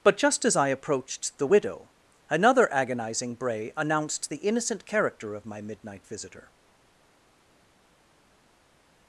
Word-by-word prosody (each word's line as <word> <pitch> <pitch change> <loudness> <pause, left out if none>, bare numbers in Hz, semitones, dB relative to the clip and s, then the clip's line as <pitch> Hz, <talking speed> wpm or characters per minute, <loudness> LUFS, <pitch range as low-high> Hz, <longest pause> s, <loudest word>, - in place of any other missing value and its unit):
But 205 -1 +6
just 290 +3 +2
as 230 -6 +5
I 140 -3 +3
approached 135 0 -4
the 140 - -1
widow, 210 - +2 0.4
another 250 - +5
agonizing 120 -2 -2
bray 115 -3 -5
announced 155 -1 -2
the 155 - -8
innocent 230 - -2
character 205 - -2
of 105 +1 -13
my 105 -1 -12
midnight 105 -3 -14
visitor. - - -14
140 Hz, 120 wpm, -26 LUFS, -, 0.4 s, But